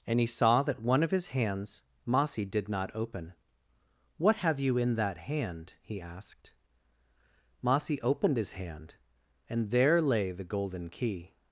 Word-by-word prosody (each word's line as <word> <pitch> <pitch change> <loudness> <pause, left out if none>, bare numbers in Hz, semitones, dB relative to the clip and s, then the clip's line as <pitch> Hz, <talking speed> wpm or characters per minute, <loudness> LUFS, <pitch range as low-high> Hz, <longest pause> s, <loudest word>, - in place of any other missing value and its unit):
And 115 +1 +2
he 120 - +4
saw 120 +2 +5
that 145 -5 -3
one 130 +6 +3
of 165 - 0
his 185 -2 0
hands 105 - -3 0.2
Mossy 130 -3 +1
did 105 +1 -3
not 95 0 -3
open." 100 -7 -6 0.8
What 215 +7 +4
have 160 -8 +1
you 130 -2 +1
in 120 -1 +2
that 100 -5 -1
hand?" 90 - -5
he 105 -3 -8
asked. 85 +3 -14 1.1
Mossy 140 +3 +2
opened 135 +1 +2
his 110 - -2
hand, 80 -4 -11 0.5
and 115 -2 -2
there 140 +7 +6
lay 110 -10 +1
the 95 +2 -8
golden 90 -2 -5
key. 95 -3 -5
115 Hz, 155 wpm, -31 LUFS, 95-135 Hz, 1.1 s, there